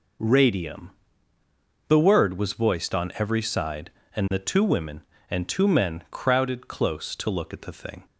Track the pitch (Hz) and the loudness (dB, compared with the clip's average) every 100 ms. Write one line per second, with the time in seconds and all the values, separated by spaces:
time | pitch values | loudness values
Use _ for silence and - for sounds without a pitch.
0 | _ _ 110 135 135 98 80 82 87 _ | _ _ 2 4 4 2 -6 -10 -16 _
1 | _ _ _ _ _ _ _ _ _ 151 | _ _ _ _ _ _ _ _ _ 4
2 | 165 202 101 92 101 - 113 85 - 92 | 6 6 4 0 -4 0 0 0 -2 -2
3 | 87 - 104 113 107 - 78 76 78 _ | -2 -4 -2 0 -2 -4 -4 -6 -10 _
4 | _ - 98 95 - 190 214 110 78 76 | _ -4 -2 -2 0 0 2 0 -2 -10
5 | _ _ _ 92 90 - 202 156 92 82 | _ _ _ -4 -2 0 2 4 2 -4
6 | - - - 127 131 123 - - 104 76 | -10 -4 2 2 0 -4 -10 -2 -2 -2
7 | - - - 92 80 92 - - - - | -8 -6 -4 -4 -6 -10 -12 -12 -14 -14
8 | _ | _